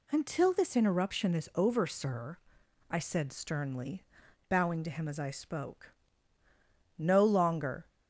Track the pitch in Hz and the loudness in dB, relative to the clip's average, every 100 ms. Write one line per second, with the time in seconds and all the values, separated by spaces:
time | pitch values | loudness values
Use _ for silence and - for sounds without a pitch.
0 | _ 302 285 - 370 370 359 247 214 180 | _ -2 0 2 2 4 2 2 4 2
1 | 190 - 190 170 - - 208 240 - - | 0 0 0 0 -2 0 2 2 -2 -4
2 | 139 117 120 175 _ _ _ _ _ 170 | -6 -6 -8 -14 _ _ _ _ _ -6
3 | - 175 143 - - 151 143 127 123 185 | -2 -4 -4 -8 -6 -4 -4 -6 -8 -10
4 | _ - - _ _ 185 175 165 160 151 | _ -20 -20 _ _ 0 0 -2 -6 -6
5 | 156 147 143 - - 160 139 - - _ | -6 -4 -6 -8 -8 -8 -8 -12 -20 _
6 | _ _ _ _ _ _ _ _ _ - | _ _ _ _ _ _ _ _ _ -6
7 | 160 190 214 196 170 165 143 127 - _ | 4 6 6 6 4 0 -4 -6 -14 _